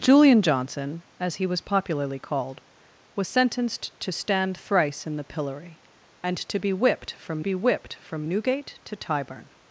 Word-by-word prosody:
Julian 270 -3 +10
Johnson, 145 0 -1 0.2
as 180 -2 -2
he 190 - -1
was 180 -2 -1
popularly 155 -9 -1
called, 135 -1 -4 0.6
was 195 -2 -1
sentenced 245 -2 +1
to 185 - -4
stand 190 +1 0
thrice 170 -8 +1
in 150 -1 -4
the 145 - -7
pillory, 150 +3 -7 0.4
and 180 0 -1
to 200 - -2
be 200 -1 -1
whipped 225 +7 +2
from 155 0 -6
be 195 +5 -2
whipped 220 +7 0
from 155 -1 -7
Newgate 255 +10 -2
to 210 - -8
Tyburn. 145 -8 -5
180 Hz, 160 wpm, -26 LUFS, 150-200 Hz, 0.6 s, Julian